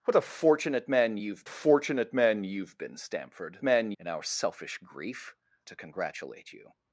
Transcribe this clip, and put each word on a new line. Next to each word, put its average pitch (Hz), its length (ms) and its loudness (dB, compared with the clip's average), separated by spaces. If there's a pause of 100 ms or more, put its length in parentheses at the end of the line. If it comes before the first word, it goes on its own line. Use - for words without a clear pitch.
What 240 120 4
a 151 40 8
fortunate 151 680 2
man 117 280 4
you've 101 340 -8
fortunate 143 720 2
man 110 300 4
you've 95 360 -8
been, 65 180 -12
Stamford, 80 680 -12
man, 117 340 2
in 87 120 -10
our 80 160 -6
selfish - 540 -6
grief, 90 580 -12 (300)
To - 100 -20
congratulate 78 720 -10
you." - 220 -20 (200)